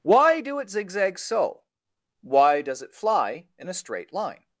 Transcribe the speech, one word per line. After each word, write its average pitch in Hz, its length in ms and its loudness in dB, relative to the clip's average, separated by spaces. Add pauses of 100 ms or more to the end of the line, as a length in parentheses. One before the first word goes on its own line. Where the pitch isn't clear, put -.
Why 294 380 6
do 277 180 -8
it 254 100 -10
zigzag 196 500 -4
so? - 440 -4 (580)
Why 139 400 4
does 131 200 -8
it - 120 -18
fly 170 540 -2 (100)
in - 120 -14
a 185 40 -10
straight 98 380 -10
line? 170 340 -8 (140)